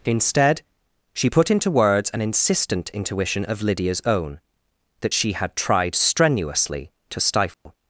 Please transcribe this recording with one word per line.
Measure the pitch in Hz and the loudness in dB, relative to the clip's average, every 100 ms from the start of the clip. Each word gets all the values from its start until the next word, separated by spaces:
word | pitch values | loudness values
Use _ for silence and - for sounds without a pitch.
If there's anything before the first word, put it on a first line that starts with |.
Instead | - 117 - 147 139 156 _ _ _ _ _ | 0 0 0 4 4 2 _ _ _ _ _
she | - 127 | -2 2
put | 160 170 | 2 4
into | 208 202 | 2 2
words | 139 107 101 104 | 4 4 4 0
an | 113 | -4
insistent | 110 107 - 190 - 92 - | -2 -2 0 0 0 -4 -4
intuition | 104 98 98 92 98 | -8 -6 -2 -2 -2
of | 98 107 | -4 -2
Lydia's | 104 95 90 92 | -2 0 -2 -2
own, | 120 104 78 71 _ _ _ _ _ _ | 0 0 -2 -10 _ _ _ _ _ _
that | 107 | -4
she | - 110 | -2 -2
had | 95 92 - | -2 -4 -4
tried | - 98 90 | 0 0 0
strenuously | - - - 160 123 76 71 - 73 69 _ _ | 0 -2 2 2 2 -2 -4 -4 -6 -10 _ _
to | - | -4
stifle. | - - 98 - - _ | -2 0 -2 -6 -20 _